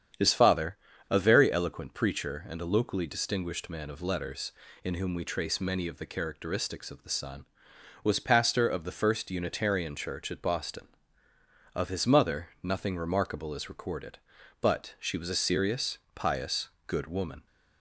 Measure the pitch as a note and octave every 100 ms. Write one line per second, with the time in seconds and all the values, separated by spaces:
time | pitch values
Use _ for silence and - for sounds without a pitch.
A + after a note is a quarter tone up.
0 | _ - G2 - A2+ D#2+ E2 - _ -
1 | - G2 F#2+ B2 B2 F2 F2 - C#2+ -
2 | G#2+ - D2 D2 E2 E2 E2+ G#2 A#2+ F#2+
3 | D#2+ - - G2 E2+ E2+ - D#2+ D2 D2
4 | F2+ F2 C2+ C#2+ - - - - F2+ F2+
5 | F#2 F2 E2 - D#2+ - F#2 F#2 E2+ D#2+
6 | E2 - E2 - E2 G2 - D#2+ - C#2
7 | - - C2+ C#2+ - _ - - - -
8 | G#2+ G2+ - A#2 A#2 - A#2+ F2 E2 -
9 | G#2+ A2 - F2+ E2+ - G#2+ G2 E2 C#2+
10 | - C#2 - E2+ F#2 E2+ - - - _
11 | _ _ _ _ _ _ - - F2+ F#2
12 | A#2 C#3+ A#2+ D2 E2+ _ F2+ F#2+ G2+ F2+
13 | E2 G2 F#2+ D2+ D#2 C#2 - D#2+ - D#2
14 | A#1 - _ - - _ G#2+ - - -
15 | - F2 E2+ F#2 - F2+ G2 B2+ - -
16 | _ - E2+ C#2 B1 - - _ - D#2+
17 | C#2 F#2 E2+ C#2 _ _ _ _